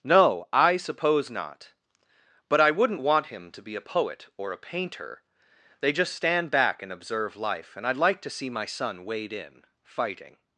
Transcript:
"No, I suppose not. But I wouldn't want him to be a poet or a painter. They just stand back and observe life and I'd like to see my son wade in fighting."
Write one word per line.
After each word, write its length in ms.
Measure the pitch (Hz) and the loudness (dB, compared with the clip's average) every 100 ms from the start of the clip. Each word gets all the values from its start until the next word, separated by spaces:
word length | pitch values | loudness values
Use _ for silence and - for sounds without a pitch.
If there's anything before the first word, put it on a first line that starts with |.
"No, 440 | 127 185 165 90 - | 6 6 6 2 0
I 260 | 127 165 180 | 4 4 2
suppose 520 | 170 139 151 151 131 | -4 -2 2 2 0
not. 420 | 107 76 71 - _ _ _ _ _ _ _ _ | -8 -8 -12 -20 _ _ _ _ _ _ _ _
But 100 | 147 | 4
I 120 | 151 | 6
wouldn't 300 | 160 240 196 | 6 2 2
want 280 | 135 151 139 | 4 2 2
him 240 | 104 87 | -14 -14
to 80 | - | -16
be 140 | 104 | -10
a 60 | 104 | -10
poet 480 | - 180 110 - - - | -4 -2 -2 -6 -16 -8
or 160 | 98 | -8
a 40 | 90 | -8
painter. 680 | - 175 185 - 64 - _ _ _ _ _ _ | -8 -8 -8 -10 -14 -16 _ _ _ _ _ _
They 120 | 139 | 0
just 220 | 147 175 | 2 -2
stand 360 | - 165 175 170 | 0 0 0 2
back 320 | 139 120 - | 2 2 0
and 80 | 98 | -10
observe 460 | 90 - 113 107 98 | -12 -6 -4 -4 -4
life 400 | 107 90 - 98 | -4 -4 -8 -8
and 100 | 117 | -4
I'd 100 | 131 | 0
like 240 | 175 196 | 0 0
to 80 | 143 | -8
see 200 | - 131 | -8 -8
my 140 | 117 | -6
son 400 | 104 - 123 90 | -6 -4 -6 -6
wade 280 | 92 110 107 | -6 -6 -6
in 320 | 104 76 67 _ _ | -10 -12 -18 _ _
fighting." 540 | _ - 117 92 69 _ _ | _ -4 -4 -6 -16 _ _